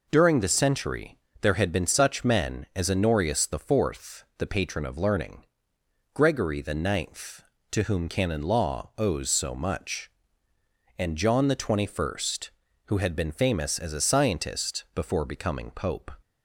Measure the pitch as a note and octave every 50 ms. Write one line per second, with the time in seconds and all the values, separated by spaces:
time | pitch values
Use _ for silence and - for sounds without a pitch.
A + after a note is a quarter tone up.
0 | _ _ - D3 E3+ F3 D#3+ B2 F#2+ F#2 - - C#3+ C#3 C#3 - - C#2+ B1+ A1+
1 | G#1 - - _ _ _ _ - - G#2+ F#2 G2+ G#2 F2 D#2+ F#2+ F2+ - - -
2 | C#3 C3+ - - - B2 A#2+ G2+ D2+ C2 B1+ B1+ C2+ _ _ G2+ F2 F#2+ F#2+ F#2+
3 | G2+ A2+ A#2 G#2+ F2 D2+ C#2+ - - - - D#2 - - D3 B2+ F2 C2 - -
4 | - - - - - _ _ - - - - G#2 F#2 - - E2 D2 C2 C2 D#2
5 | F#2 G#2 G#2 F#2 C2+ G1+ G1+ - - _ _ _ _ _ _ _ _ _ _ _
6 | _ _ _ - C#3+ D#3+ D#3+ B2 F#2+ D#2+ D2 C#2+ C#2 D#2 D2 D#2 D#2+ G2 G#2 F#2
7 | - - - - - - - - _ _ _ _ _ _ - A2 G2+ - G#2 F2+
8 | E2+ E2+ - - F#2+ F2 D#2 D2+ D2 E2+ G#2+ A#2+ G2+ D2 C2 A1+ - - _ -
9 | A2 G2+ E2 C#2 C2+ - - - - C2+ B1 B1+ D#2 F#2+ E2+ - - - - -
10 | - _ _ _ _ _ _ _ _ _ _ _ _ _ _ _ _ _ _ -
11 | F#2 E2+ D#2 D#2 F#2 A2 A#2 B2+ C#3+ C#3 C3 - - - A2 G2+ G#2 - - -
12 | D#2+ C2 - - - - - - - - _ _ _ _ _ _ _ - G#2 F#2+
13 | G2 F2+ D#2+ E2 E2 D#2 - - C3 C3 A#2 D#2+ D2 D2 - - - D#2+ D2+ D2
14 | - - - C#3 D3 A#2+ F2+ D#2 - - G1+ - - - - - - _ _ -
15 | - - F2+ E2 D2 B1+ D2 - - F#2 D2 B1 A#1 A#1+ - - - F#2 C#2 -
16 | _ - - - _ _ _ _